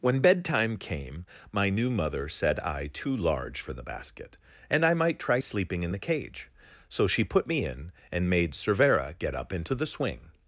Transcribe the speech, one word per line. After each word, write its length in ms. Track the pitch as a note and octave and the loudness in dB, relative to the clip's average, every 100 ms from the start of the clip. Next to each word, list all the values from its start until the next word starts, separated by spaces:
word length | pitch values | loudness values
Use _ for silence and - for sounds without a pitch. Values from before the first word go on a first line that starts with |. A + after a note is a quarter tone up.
When 180 | B2+ C3 | 2 6
bedtime 580 | D3+ F#3+ F3 C3+ A2+ G#2+ | 6 6 2 0 0 -2
came 500 | - D2+ C2 D2+ F2+ - - | -6 -6 -6 -10 -12 -20 -6
my 180 | G#2 G2+ | 0 0
new 220 | G2 B2 | 2 0
mother 360 | A2+ D#2 C#2 C#2+ | 0 0 -2 -2
said 320 | - D2+ D2+ | 2 2 2
I 260 | - D2 D2 | -2 -4 -6
too 280 | - C#3 | -4 -4
large 460 | C3 E2 C#2 A#1+ - | 0 0 0 -4 -8
for 140 | - | -8
the 100 | B1 | -10
basket, 540 | A#1 G#1+ - - - - _ - - | -10 -10 -12 -14 -18 -20 _ -20 -4
and 160 | D3 | 2
I 80 | E3 | 2
might 260 | E3+ E3 D#3+ | 4 2 0
try 220 | - B2 | 0 2
sleeping 440 | - G#2 F2+ F2+ | 2 0 -2 -2
in 120 | E2+ | -2
the 80 | G2 | -4
cage, 500 | - D#3 - - - _ - - _ | -2 -4 -4 -14 -16 _ -20 -20 _
so 180 | - G2+ | 0 2
she 180 | - | 2
put 220 | G2+ - - | 2 2 2
me 180 | E3 | -2
in 280 | D#2+ B1+ E2 - - | -2 -6 -12 -16 -6
and 180 | F2 F2+ | -2 2
made 280 | F2+ E2+ - | 2 2 0
Cervera 600 | - G2+ C#3+ F#2+ C2+ - | 2 4 4 4 -2 -4
get 160 | D#2 C2 | -4 -4
up 160 | C2 | -6
into 240 | F2+ E2+ B2 | -6 -4 -2
the 100 | D#3 | -2
swing. 460 | - B2 A#1+ - _ | -2 -4 -4 -16 _